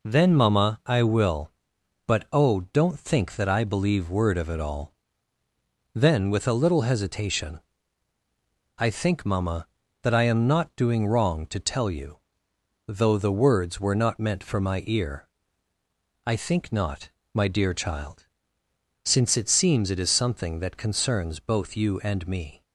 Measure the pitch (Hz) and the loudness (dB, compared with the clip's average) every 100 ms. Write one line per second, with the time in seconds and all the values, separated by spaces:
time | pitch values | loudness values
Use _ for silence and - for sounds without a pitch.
0 | 107 131 180 160 110 104 104 107 - 123 | 2 4 6 6 6 4 2 -2 -2 2
1 | 113 110 98 78 76 _ _ _ _ _ | 2 4 2 0 -8 _ _ _ _ _
2 | - 110 - 143 143 98 90 147 175 147 | -2 -2 0 2 2 0 -2 0 0 -2
3 | - 143 92 - 95 101 113 101 101 101 | -2 -2 -2 -2 0 0 0 0 0 0
4 | 85 95 110 87 80 82 76 73 73 _ | -2 0 0 0 -4 -4 -4 -6 -10 _
5 | _ _ _ _ _ _ _ _ _ 110 | _ _ _ _ _ _ _ _ _ 2
6 | 147 131 98 101 - 117 165 170 120 120 | 4 4 0 0 0 0 2 2 0 -2
7 | 98 - 104 - 76 78 _ _ _ _ | -2 -4 -4 -4 -6 -12 _ _ _ _
8 | _ _ _ _ _ _ _ - 117 - | _ _ _ _ _ _ _ -4 -4 0
9 | 175 175 104 92 90 85 - _ _ _ | -2 0 0 0 -2 -4 -8 _ _ _
10 | 123 117 120 113 117 160 160 - 120 117 | 0 2 4 2 2 0 -2 -2 0 2
11 | 104 120 98 80 78 101 - 139 107 76 | 2 2 2 -2 -6 -6 -4 -4 -4 -4
12 | 69 - _ _ _ _ _ _ - 101 | -10 -16 _ _ _ _ _ _ -14 0
13 | 113 107 104 98 139 104 87 - 98 101 | 2 4 2 2 4 4 0 -4 0 2
14 | 113 - 110 98 - 104 95 95 - 110 | 0 0 -4 -4 -4 -2 0 -2 -2 -2
15 | 80 71 _ _ _ _ _ _ _ _ | -2 -8 _ _ _ _ _ _ _ _
16 | _ _ - 113 - 170 - 110 85 71 | _ _ -6 -4 -2 -2 0 -2 -2 -6
17 | - _ _ 107 101 104 95 87 - 76 | -16 _ _ -2 0 0 0 -2 -6 -6
18 | 76 - _ _ _ _ _ _ _ _ | -10 -16 _ _ _ _ _ _ _ _
19 | - 135 117 - 104 - 185 135 95 92 | 0 2 2 0 0 2 4 2 0 -2
20 | 87 - 123 117 87 82 92 - 110 101 | 0 0 -2 -4 -6 -6 -8 -6 -4 -2
21 | - 110 85 78 - 110 92 107 107 95 | -2 -2 -4 -8 -2 -2 -2 -4 -2 -2
22 | 104 101 85 92 76 - _ | -4 -4 -4 -6 -8 -16 _